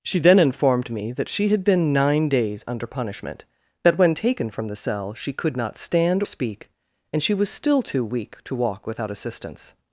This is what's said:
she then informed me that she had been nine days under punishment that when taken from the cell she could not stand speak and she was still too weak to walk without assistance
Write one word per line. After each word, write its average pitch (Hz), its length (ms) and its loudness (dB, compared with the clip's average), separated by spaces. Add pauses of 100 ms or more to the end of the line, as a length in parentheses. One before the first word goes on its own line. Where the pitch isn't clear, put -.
she - 160 -2
then 175 200 8
informed 131 500 2
me 113 240 -4
that 127 160 -4
she 202 200 0
had 202 140 2
been 175 300 4
nine 147 360 2
days 110 380 0
under 120 200 -6
punishment 101 580 -8 (380)
that 170 140 4
when 170 180 4
taken 220 340 -2
from 113 180 -6
the 104 80 -6
cell 104 380 -4
she 135 200 -8
could 143 220 -4
not 120 220 -4
stand 175 460 0
speak - 460 -6 (440)
and 156 100 0
she 208 100 0
was 101 160 2
still 285 320 2
too 127 240 -2
weak 110 400 -6
to - 100 -6
walk 117 300 -2
without 110 260 -6
assistance - 640 -10 (180)